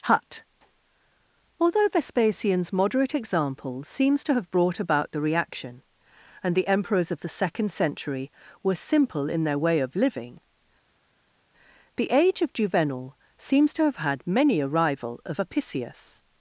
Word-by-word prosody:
Hut - - +1 1.2
although 380 +5 +4
Vespasian's 215 - +1
moderate 255 +9 +1
example 145 - -3
seems 275 - +1
to 290 - +2
have 245 -10 0
brought 180 0 +1
about 150 -7 0
the 150 - -4
reaction, 150 -5 -3 0.6
and 180 -2 -1
the 185 +1 +1
Emperors 195 -3 +1
of 170 - -3
the 170 - -8
second 195 +5 -1
century 140 -3 -3 0.3
were 190 -2 +1
simple 185 - +1
in 165 0 -1
their 145 -2 0
way 165 -1 +2
of 130 +6 -4
living, 195 - -1 1.6
the - - -2
age 335 +10 +4
of 325 -6 0
Juvenal 150 - -1 0.2
seems 290 +2 +3
to 320 - +1
have 290 -6 +1
had 140 -4 -3
many 245 - +3
a 135 - -1
rival 140 -6 -1
of - - -7
Apicius. 285 +9 -4
180 Hz, 145 wpm, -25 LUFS, -, 1.6 s, although